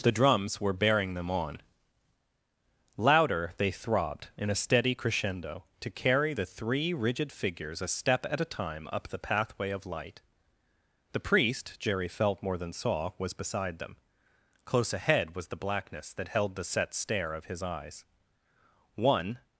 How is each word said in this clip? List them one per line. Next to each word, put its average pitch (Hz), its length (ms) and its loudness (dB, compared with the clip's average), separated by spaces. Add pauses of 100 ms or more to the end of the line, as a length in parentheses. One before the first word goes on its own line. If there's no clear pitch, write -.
The 120 80 8
drums 107 480 4
were 101 140 2
bearing 101 400 4
them 87 160 -4
on. 85 320 -2 (1400)
Louder 110 600 4
they 98 140 2
throbbed 87 640 -2
in 104 140 -4
a 101 60 0
steady 123 400 4
crescendo, 92 720 -4 (140)
to - 120 -8
carry 143 420 2
the 110 160 -2
three 139 460 -2
rigid 135 380 0
figures 85 520 -4
a 90 60 -4
step - 420 0
at - 100 -2
a 165 100 -4
time 80 420 -6
up - 160 -6
the 95 100 -8
pathway 104 520 -2
of 98 160 -6
light. 82 360 -10 (880)
The 110 80 -2
priest, - 580 2
Jerry 95 300 0
felt 101 340 2
more 92 160 0
than 85 140 -6
saw, 82 440 -2
was 92 160 -2
beside 92 460 -4
them. - 180 -12 (680)
Close 123 300 2
ahead 90 420 0
was 90 120 -6
the - 160 -8
blackness 98 480 -6
that 95 160 -8
held 104 280 0
the 92 80 -6
set - 300 -2
stare 87 400 -4
of 78 120 -10
his 90 160 -6
eyes. 80 420 -8 (920)
One 107 420 2 (220)